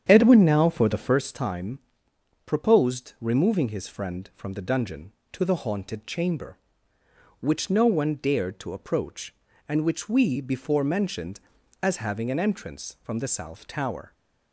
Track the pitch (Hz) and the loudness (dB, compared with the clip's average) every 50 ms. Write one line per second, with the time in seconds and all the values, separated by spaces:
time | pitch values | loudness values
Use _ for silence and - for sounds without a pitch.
0 | _ - 202 220 226 226 262 220 190 156 151 151 160 170 - - 117 107 - 110 | _ 8 8 8 10 10 8 8 8 8 6 4 4 2 4 2 2 2 2 -2
1 | - - 127 143 - - - - 135 104 90 90 90 101 131 139 _ _ _ _ | 0 0 0 0 0 -6 -8 -6 -6 -6 -4 -6 -6 -8 -10 -12 _ _ _ _
2 | _ _ _ _ _ _ _ _ _ - 151 147 - 214 226 196 131 123 127 127 | _ _ _ _ _ _ _ _ _ -4 -4 -2 4 4 4 6 4 2 -2 -4
3 | _ - - _ 113 113 120 131 170 226 220 185 139 113 107 - - - - - | _ -18 -16 _ -2 0 2 2 2 2 2 0 -2 -2 -4 -8 -10 -12 -8 -6
4 | 101 92 87 92 95 - _ _ - 98 98 101 92 110 131 131 117 92 82 73 | -6 -6 -6 -8 -10 -12 _ _ -10 -8 -8 -8 -4 -2 -2 -2 -2 -4 -8 -14
5 | 80 98 _ _ _ _ - - 185 175 185 156 - 120 104 101 98 - 113 107 | -14 -18 _ _ _ _ -6 -4 -2 -2 -2 -2 -2 -4 -6 -4 -6 -8 -12 -12
6 | _ - - 170 170 180 170 135 - 67 - _ _ _ _ _ _ _ _ _ | _ -10 -6 -4 -2 -2 -2 -4 -8 -14 -16 _ _ _ _ _ _ _ _ _
7 | _ _ _ _ _ _ _ _ - 143 156 156 - - 190 208 233 240 196 156 | _ _ _ _ _ _ _ _ -2 -2 -2 -2 -2 -2 0 2 2 2 2 2
8 | 147 151 151 135 - 135 143 120 92 92 98 _ - 98 87 95 _ - 170 143 | 0 -2 -4 -2 -2 0 0 0 0 -4 -6 _ -10 -10 -10 -10 _ -4 -2 -2
9 | - 76 _ - - - _ _ _ _ _ _ _ - 151 156 156 165 160 - | -2 -4 _ -14 -16 -16 _ _ _ _ _ _ _ -4 -4 -2 -2 -2 -4 -4
10 | - - 220 269 254 190 127 131 135 123 131 131 - - 147 147 139 143 165 202 | -6 -2 0 2 2 2 0 -4 -4 -4 -6 -6 -2 0 0 0 2 0 0 -2
11 | 202 170 - - 82 87 98 - _ _ _ _ _ _ _ _ - 190 - - | -2 -4 -4 -8 -8 -10 -12 -14 _ _ _ _ _ _ _ _ -4 -4 -4 -2
12 | 110 107 104 107 113 120 131 151 190 214 196 - - - 73 - - - - _ | -6 -6 -4 -4 -4 -4 -2 -2 -2 -2 -2 -4 -10 -14 -14 -14 -16 -18 -18 _
13 | _ - 113 117 135 131 - - 85 78 90 - - - - 151 143 123 92 69 | _ -8 -6 -6 -4 -6 -6 -8 -8 -12 -14 -16 -18 -10 -6 -6 -4 -4 -6 -8
14 | - - _ _ _ _ _ _ _ _ | -12 -18 _ _ _ _ _ _ _ _